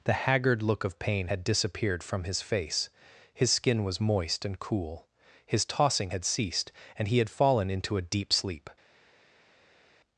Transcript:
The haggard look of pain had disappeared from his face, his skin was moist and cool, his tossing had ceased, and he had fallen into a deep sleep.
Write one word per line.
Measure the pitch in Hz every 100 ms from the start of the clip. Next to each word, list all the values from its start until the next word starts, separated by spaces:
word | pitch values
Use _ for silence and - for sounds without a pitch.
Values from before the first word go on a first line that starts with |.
The | -
haggard | 107 - 131 127 117
look | 107 107
of | 98 -
pain | - 101
had | 90 98
disappeared | 90 107 104 - 107 87
from | - 101
his | 87 90
face, | - 107 78 - - _ - - -
his | - 123
skin | - 131 113
was | 98 90
moist | 107 101 85 -
and | 101 95
cool, | - 110 80 82 _ _ - -
his | - 110
tossing | - - 147 - 98
had | 95
ceased, | - - 98 - - - - -
and | 104
he | 120
had | 110
fallen | - 139 123 95
into | 95 - 101
a |
deep | 87 104 98
sleep. | - 101 78 - - _ _ _ _ _ _ _ _ _ _ _ _ _